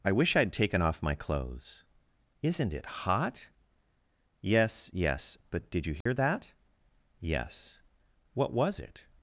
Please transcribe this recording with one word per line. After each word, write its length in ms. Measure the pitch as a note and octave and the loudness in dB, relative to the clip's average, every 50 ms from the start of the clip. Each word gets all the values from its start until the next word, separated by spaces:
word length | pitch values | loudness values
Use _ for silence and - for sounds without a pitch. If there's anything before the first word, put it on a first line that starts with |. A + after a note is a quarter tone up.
| - | 2
I 80 | G2+ | 4
wish 240 | G2 A2+ D3+ - - | 4 4 4 4 4
I'd 160 | E3 B2+ F#2 | 2 2 2
taken 300 | - - G#2+ G2+ - F#2 | 2 2 2 2 4 4
off 220 | E2+ D#2+ D#2 - - | 4 2 2 0 0
my 120 | D#2 D2 | -2 -2
clothes. 680 | - - - D#2 C#2+ C2 B1+ B1 A#1+ - - - - _ _ _ _ _ _ _ _ _ _ _ _ | -2 0 -2 0 0 0 -4 -8 -10 -12 -14 -14 -16 _ _ _ _ _ _ _ _ _ _ _ _
Isn't 320 | - D#3 F3 - C#3 F#2 D2+ | -2 -2 0 0 -2 -2 -2
it 120 | C#2 - | -6 -8
hot!" 640 | - - - - F#2+ F#2 A2+ D#3+ A#3 - - - - _ _ _ _ _ _ _ _ _ _ _ _ _ _ _ _ _ _ | -8 -10 -4 0 2 2 2 2 -2 -4 -8 -16 -16 _ _ _ _ _ _ _ _ _ _ _ _ _ _ _ _ _ _
"Yes, 480 | - F#2+ G#2+ A2+ A2 A2 - - - - - | 0 4 6 6 4 4 2 -4 -4 -4 -2
yes; 440 | F#2 F2 D2 C2+ C2 - - - - _ _ | 0 2 2 2 0 -2 -4 -6 -8 _ _
but 180 | - E2+ - - | -6 -6 -6 -2
did 180 | - F2 D2+ | -2 -2 -2
you 80 | E2 | -2
hear 220 | D2+ D2+ - A#2 B2+ | -6 -2 -2 -2 0
that?" 380 | C3 C3+ C#3+ F3+ C#4 - - _ _ _ _ _ _ _ _ _ _ _ _ _ _ | 2 2 0 0 -2 -6 -14 _ _ _ _ _ _ _ _ _ _ _ _ _ _
"Yes." 640 | - E2 D#2 B1+ A#1 A#1 - - - - - - _ _ _ _ _ _ _ _ _ _ | -4 -2 -2 -2 -2 -4 -8 -8 -8 -10 -12 -16 _ _ _ _ _ _ _ _ _ _
"What 200 | _ C3+ C3+ A#2 | _ -2 0 0
was 260 | B2 A#2 C#3 F#3+ G3 - | 2 0 0 0 -2 -6
it?" 280 | A1+ - - - - _ _ - | -10 -12 -14 -20 -20 _ _ -20